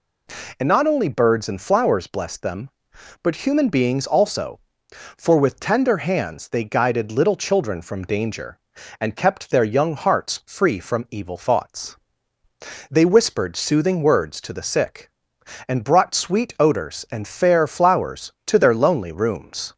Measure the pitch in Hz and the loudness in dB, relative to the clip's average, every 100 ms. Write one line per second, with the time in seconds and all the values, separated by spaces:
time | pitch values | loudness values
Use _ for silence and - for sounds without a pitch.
0 | _ _ - - - - 135 214 302 294 | _ _ -20 -18 -18 -4 2 2 2 2
1 | 180 127 117 113 107 98 - 202 240 104 | 0 2 4 4 -2 -8 0 2 2 0
2 | - 98 85 - 101 90 135 _ _ - | -2 -8 -8 -6 -8 -8 -12 _ _ -20
3 | - - 175 160 269 294 269 139 123 131 | -20 -4 -4 -2 0 0 2 2 2 0
4 | - 156 175 - 67 - _ _ _ - | 0 0 2 -2 -8 -12 _ _ _ -20
5 | - _ - 160 139 - - 226 262 185 | -20 _ 2 4 4 0 -2 0 2 0
6 | 147 185 90 76 - 123 107 127 123 120 | 0 -2 -4 -10 -6 -6 -2 0 0 0
7 | 107 113 180 196 - 196 120 90 - 98 | -2 0 0 0 -2 -2 0 -8 -8 -10
8 | 90 104 113 - 60 - _ - - - | -4 -4 -4 -6 -14 -16 _ -20 -20 -6
9 | 110 110 185 190 - 135 110 120 165 143 | -6 0 0 0 -2 0 2 0 -2 -2
10 | 196 123 - - _ - 190 98 - 117 | -2 -2 -4 -12 _ -2 0 0 -4 -6
11 | 120 107 87 87 - 113 - - - - | -4 -12 -10 -6 0 0 -2 -16 -16 -18
12 | _ _ _ _ _ _ - - - 139 | _ _ _ _ _ _ -20 -20 -2 2
13 | 170 214 - - 92 - - 151 160 180 | 6 6 4 -4 -4 -6 0 0 2 2
14 | 151 117 78 - - - - 160 - - | 2 2 0 -10 -12 -10 -4 -2 -2 -6
15 | - _ _ _ - - - 127 107 170 | -20 _ _ _ -20 -18 -4 -4 4 4
16 | - - - 202 233 - 151 110 76 - | 4 -4 -2 -2 -2 2 2 2 -6 -12
17 | - 113 104 - 180 170 151 - 175 175 | -10 -10 -10 0 2 2 0 2 2 4
18 | 76 67 - _ - 208 131 113 147 151 | -2 -8 -16 _ 0 4 4 6 2 2
19 | 87 80 113 87 - - - | -4 -2 -2 -2 -10 -14 -12